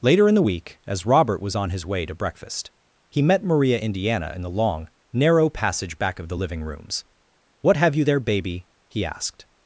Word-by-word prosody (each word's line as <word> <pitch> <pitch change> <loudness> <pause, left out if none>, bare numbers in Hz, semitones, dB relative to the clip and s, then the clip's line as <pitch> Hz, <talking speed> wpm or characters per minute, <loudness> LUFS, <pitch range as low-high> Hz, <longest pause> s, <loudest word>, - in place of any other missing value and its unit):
Later 210 +3 +7
in 210 - +6
the 210 - +6
week, 90 - -1
as 95 -1 -4
Robert 120 -6 +4
was 100 +2 -4
on 100 -3 -2
his 95 -3 -5
way 90 -4 -3
to - - -9
breakfast, - - -6 0.4
he 145 - 0
met 190 +7 +4
Maria 140 - +3
Indiana 105 -5 -2
in 90 - -8
the 90 - -7
long, 95 -5 -1 0.2
narrow 155 +5 +5
passage 95 - -3
back 95 -2 -2
of 80 - -11
the 90 - -5
living 85 -3 -5
rooms. 75 -2 -6 0.6
"What 195 +6 +6
have 170 -4 +4
you 155 -1 +2
there, 145 -1 +3
baby?" 95 -7 -3 0.2
he - - -3
asked. - - -6
105 Hz, 205 wpm, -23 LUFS, 90-150 Hz, 0.6 s, Later